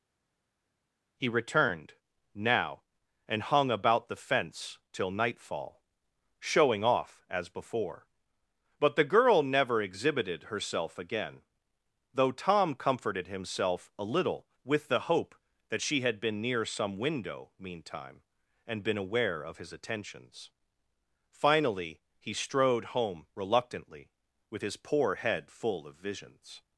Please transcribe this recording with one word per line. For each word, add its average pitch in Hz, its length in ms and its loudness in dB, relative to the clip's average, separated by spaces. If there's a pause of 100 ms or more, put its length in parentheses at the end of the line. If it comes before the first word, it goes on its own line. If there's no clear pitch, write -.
(1160)
He 131 100 0
returned, 113 640 2 (380)
now, 101 520 0 (440)
and 107 140 -2
hung 139 300 2
about 113 360 2
the 101 80 -6
fence - 640 -4 (140)
till 95 180 -4
nightfall, 98 720 -6 (560)
"showing 120 460 4
off," 107 440 0
as 90 220 -4
before; 92 560 -6 (720)
but 147 180 4
the 156 80 6
girl 208 360 6
never 131 400 2
exhibited 98 680 -2
herself 98 480 -4
again, 85 440 -6 (720)
though 131 200 4
Tom 190 420 2
comforted 104 520 -2
himself 95 680 -2
a 104 60 -6
little 113 420 -2 (200)
with 147 240 0
the 117 180 2
hope 151 260 2 (360)
that 110 120 -2
she 143 200 0
had 113 180 0
been 107 220 -2
near 117 240 -2
some 101 320 -4
window, 92 600 -6
meantime, 78 640 -12 (460)
and 110 160 -6
been 107 140 0
aware 98 440 -2
of 80 160 -12
his 82 140 -14
attentions. 80 800 -12 (840)
Finally 117 680 2 (180)
he 107 140 -8
strode 131 640 0
home 98 300 -2 (100)
reluctantly, 95 760 -2 (400)
with 107 140 -8
his 101 160 -6
poor 131 360 2
head 90 380 -2
full 92 340 -4
of 73 100 -16
visions. 85 680 -12 (140)